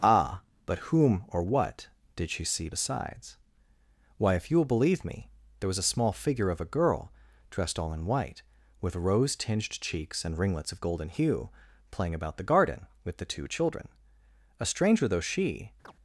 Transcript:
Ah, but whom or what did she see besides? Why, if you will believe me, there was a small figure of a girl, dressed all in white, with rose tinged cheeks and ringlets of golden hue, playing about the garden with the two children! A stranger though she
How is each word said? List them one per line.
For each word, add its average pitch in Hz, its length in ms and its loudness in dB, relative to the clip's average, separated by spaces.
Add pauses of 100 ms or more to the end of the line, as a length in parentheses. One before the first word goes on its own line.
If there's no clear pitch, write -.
Ah, 95 400 4 (240)
but 87 140 -2
whom 135 480 4
or 87 160 -2
what 117 440 -2 (280)
did 85 160 -4
she - 120 -6
see 80 260 -4
besides? - 720 -8 (800)
Why, 98 180 4
if 87 160 -2
you 160 60 4
will 165 80 6
believe 131 400 4
me, - 260 -10 (300)
there 98 80 0
was 95 100 0
a - 140 0
small 113 200 2
figure 113 380 0
of 85 100 -2
a 82 100 -6
girl, 151 400 0 (400)
dressed - 280 -2
all 80 140 -2
in 80 140 -4
white, 113 360 -2 (380)
with 87 140 -2
rose 101 400 2
tinged - 460 -4
cheeks - 440 -6
and 82 140 -4
ringlets 90 320 0
of - 100 -12
golden 85 280 -4
hue, 151 400 -2 (420)
playing 85 240 -2
about 80 220 -6
the 87 60 -10
garden 143 440 2 (180)
with - 120 -6
the - 80 -8
two - 240 -8
children! - 400 -4 (720)
A 117 40 -2
stranger 202 440 4
though 87 120 2
she 127 520 -4 (320)